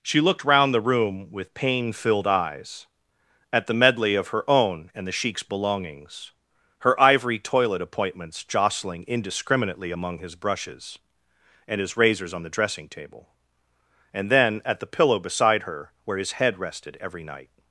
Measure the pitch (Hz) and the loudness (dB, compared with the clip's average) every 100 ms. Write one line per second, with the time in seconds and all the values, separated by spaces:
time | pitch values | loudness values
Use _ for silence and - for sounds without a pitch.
0 | - 151 165 - 135 139 139 120 113 123 | 2 2 2 2 4 6 6 2 2 2
1 | 107 95 95 98 92 - 135 127 120 104 | 0 -2 -10 -10 -10 -4 -2 -2 -4 -2
2 | 117 104 98 95 80 71 - - - _ | 0 2 4 2 0 -8 -16 -18 -20 _
3 | _ _ _ _ _ 120 104 113 127 120 | _ _ _ _ _ -2 0 4 4 4
4 | 107 101 92 110 - 139 107 82 82 110 | 0 0 -2 -6 2 4 4 -2 -12 -10
5 | 92 - 120 98 - 101 101 101 87 71 | -8 -4 -4 -6 -8 -4 -2 -2 -6 -14
6 | 73 - - _ _ _ _ _ 127 127 | -18 -18 -18 _ _ _ _ _ 0 6
7 | 135 139 120 110 - 131 117 92 90 - | 6 6 0 -4 0 2 2 -2 -6 -4
8 | 98 90 82 - - 110 101 - 98 85 | -4 -4 -14 -14 -4 2 2 0 -8 -10
9 | 87 120 98 - - 131 104 87 90 87 | -6 -6 -4 -8 0 0 0 -6 -8 -6
10 | 87 85 90 82 104 95 - 65 - - | -6 -8 -12 -6 -4 -4 -8 -14 -18 -20
11 | _ _ _ _ _ _ - 104 95 - | _ _ _ _ _ _ -8 -4 -4 2
12 | 113 101 87 87 82 - 104 - 76 - | 4 2 -6 -8 -6 -2 -2 -4 -14 -16
13 | 73 - _ _ _ _ _ _ _ _ | -18 -20 _ _ _ _ _ _ _ _
14 | _ 101 101 135 117 107 131 110 110 - | _ -8 4 6 6 2 -4 -6 -6 2
15 | 151 104 87 - 113 107 - 76 76 _ | 4 4 -2 2 4 4 -2 -12 -14 _
16 | - 95 95 - 127 92 87 - - - | -6 -4 -6 0 0 0 -10 -10 -16 -12
17 | 92 87 78 69 67 _ _ | -12 -12 -14 -16 -18 _ _